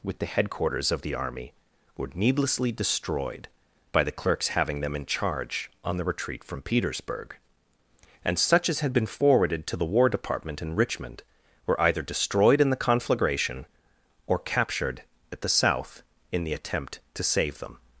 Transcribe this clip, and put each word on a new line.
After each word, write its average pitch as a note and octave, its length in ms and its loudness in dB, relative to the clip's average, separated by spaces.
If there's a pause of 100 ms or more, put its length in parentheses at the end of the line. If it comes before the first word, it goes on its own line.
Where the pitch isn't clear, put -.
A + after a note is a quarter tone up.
with G2 160 -4
the G2+ 60 -2
headquarters D#2 640 0
of D2+ 100 -2
the C#2+ 140 -4
army, B1+ 380 -6 (440)
were C2 160 -4
needlessly B2+ 580 2
destroyed - 760 -4 (440)
by - 120 6
the D2+ 80 0
clerks - 380 0
having D2 320 0
them C#2+ 140 -2
in C#2+ 100 -4
charge D2 640 -4 (140)
on F2+ 140 -2
the F2+ 60 -2
retreat E2+ 400 -6
from C#2+ 180 -8
Petersburg, C#2+ 720 -2 (880)
and F2+ 160 0
such - 300 4
as D#3 100 -2
had C#3 140 0
been A#2 120 2
forwarded G2 600 4
to F#2+ 100 -4
the E2+ 80 0
War A2+ 240 4
Department - 520 -4
in D#2+ 140 -4
Richmond D#2 480 -10 (420)
were - 140 0
either E2 220 4
destroyed G2+ 600 4
in C#3 80 6
the C3 60 2
conflagration D#2+ 920 0 (600)
or - 120 2
captured - 640 -2 (280)
at - 100 -10
the F#2+ 80 -2
South - 520 0 (300)
in F2 120 0
the D#2+ 100 -2
attempt D2 460 -6 (140)
to - 100 -6
save D#2 360 0
them. A1 220 -12 (200)